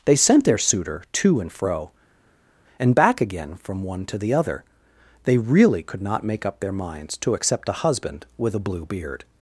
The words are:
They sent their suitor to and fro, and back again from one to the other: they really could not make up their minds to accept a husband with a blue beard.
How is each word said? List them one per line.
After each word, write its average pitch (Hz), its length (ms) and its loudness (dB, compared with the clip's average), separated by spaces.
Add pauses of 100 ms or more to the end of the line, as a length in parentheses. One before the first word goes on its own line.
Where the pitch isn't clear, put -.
They 143 100 6
sent 269 300 6
their 113 120 4
suitor 85 460 -2 (100)
to 180 260 4
and 85 120 -6
fro, 87 400 -4 (880)
and 123 160 4
back 190 260 4
again 87 420 -6
from 95 200 -6
one 92 240 -8
to 104 120 -8
the 104 140 -2
other: 135 320 -2 (600)
they 127 120 4
really 123 460 4
could 95 200 -10
not 101 220 -4
make 107 200 -4
up 101 140 -4
their 98 140 -4
minds 80 460 -8
to 117 160 0
accept - 340 -2
a 95 40 -4
husband 104 540 -4 (100)
with 113 180 -2
a 107 40 -2
blue 92 260 -6
beard. 78 400 -10 (180)